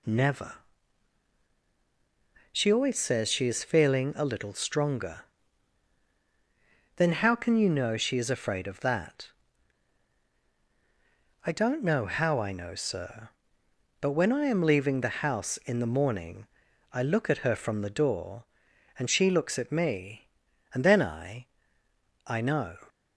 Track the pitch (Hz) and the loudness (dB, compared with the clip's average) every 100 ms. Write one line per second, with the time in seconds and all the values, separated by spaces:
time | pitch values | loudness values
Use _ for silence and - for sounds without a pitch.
0 | - 110 139 135 95 - _ _ _ _ | 0 2 2 0 -10 -16 _ _ _ _
1 | _ _ _ _ _ _ _ _ _ _ | _ _ _ _ _ _ _ _ _ _
2 | _ _ _ _ _ - 202 220 277 - | _ _ _ _ _ 0 2 4 2 -2
3 | - 120 110 - 123 113 - 165 147 135 | 0 0 0 0 0 -2 2 4 6 4
4 | 135 - 147 123 104 98 - 151 147 127 | 0 -2 -4 -4 -8 -8 -4 -2 0 -2
5 | 92 80 - _ _ _ _ _ _ _ | -6 -10 -20 _ _ _ _ _ _ _
6 | _ _ _ _ _ _ _ _ _ - | _ _ _ _ _ _ _ _ _ 2
7 | 175 165 226 233 - 226 202 147 120 110 | 2 4 2 2 2 4 4 4 2 0
8 | - 127 117 127 - 95 92 92 131 113 | -2 -2 -2 -2 -2 -4 -6 -4 -2 -2
9 | 78 - - _ _ _ _ _ _ _ | -4 -16 -20 _ _ _ _ _ _ _
10 | _ _ _ _ _ _ _ _ _ _ | _ _ _ _ _ _ _ _ _ _
11 | _ _ _ _ - 165 226 311 190 147 | _ _ _ _ -6 0 0 0 0 0
12 | 98 - 160 139 101 92 87 87 - 92 | -2 -2 0 0 -2 -6 -10 -8 -8 -8
13 | 87 110 110 _ _ _ _ _ _ _ | -10 -14 -20 _ _ _ _ _ _ _
14 | 143 147 190 277 285 208 160 147 139 131 | -2 2 2 2 2 2 4 4 4 0
15 | 120 - 147 117 - - - 120 120 127 | -2 -2 -2 -2 -4 -8 -4 -2 0 2
16 | 143 101 82 95 107 _ _ _ _ 131 | 2 0 -8 -14 -20 _ _ _ _ -4
17 | 135 208 - 147 127 104 - 107 101 104 | 0 0 0 0 0 0 -2 -4 -4 0
18 | 147 92 87 104 - _ _ _ _ - | 0 0 -6 -14 -18 _ _ _ _ -8
19 | 123 - 190 175 - - 117 156 170 98 | -2 2 4 2 0 -6 -2 0 0 -2
20 | 95 110 _ _ _ _ _ 123 156 208 | -8 -18 _ _ _ _ _ 2 6 6
21 | 104 78 87 117 - _ _ _ _ _ | 4 -4 -12 -14 -18 _ _ _ _ _
22 | _ _ - 113 120 151 92 87 - _ | _ _ -6 -2 0 0 -2 -10 -20 _
23 | _ | _